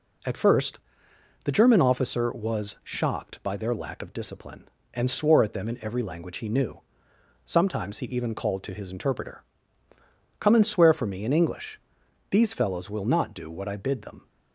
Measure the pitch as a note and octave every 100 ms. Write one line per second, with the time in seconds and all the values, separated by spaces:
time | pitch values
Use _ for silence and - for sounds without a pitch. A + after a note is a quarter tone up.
0 | _ _ - - G#3 C3 - - _ _
1 | _ _ _ _ - C#3 B3 G#3+ C3 B2
2 | C3 B2 A#2+ A#2+ G#2+ A2 G2+ - - -
3 | D3+ F2 - - G2 G2 A2 G#2+ D2+ D2+
4 | F2 - A2 - D2 - - _ _ -
5 | B2+ - D3+ D3+ G#2+ G2+ G#2 A#2 A2 A#2+
6 | G#2 E2+ F2 - G#2+ B2 A#2+ - _ _
7 | _ _ _ _ - - C#3+ A#2+ F#2 G2+
8 | A#2 B2 A#2+ A2 A2+ G2 - F#2 F#2 F#2
9 | C#3 B2+ - - _ _ _ _ _ _
10 | _ _ _ _ G#3 A#3 G#3 - E3 D#3
11 | A2 F#2+ G#2+ D3+ E3+ - - - _ _
12 | _ _ _ G3+ A#3 - G#2 F2+ F#2 G#2
13 | G2+ E3 G#2 F#2 D#2+ E2 G2 G2+ B2+ B2+
14 | - - _ _ _